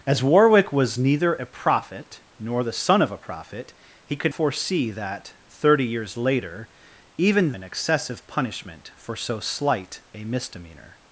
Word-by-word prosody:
As 135 -2 +1
Warwick 200 +5 +7
was 130 -4 +1
neither 145 +7 +2
a 125 - -6
prophet 125 - -3 0.2
nor 120 +3 -3
the 115 -2 -5
son - - +3
of - - +1
a - - -9
prophet, - - -13 0.3
he 145 - -5
could 150 +1 -2
foresee 150 -3 -1
that, 100 -2 -9 0.2
thirty 150 -3 +3
years 115 -3 -6
later, 130 +1 -3 0.5
even 185 - +2
an 95 -6 -11
excessive 95 - -3
punishment - - -7
for 115 - -10
so 110 -1 -5
slight 125 -8 -3
a 105 0 -13
misdemeanor. 90 -10 -9
125 Hz, 150 wpm, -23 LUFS, 110-150 Hz, 0.5 s, Warwick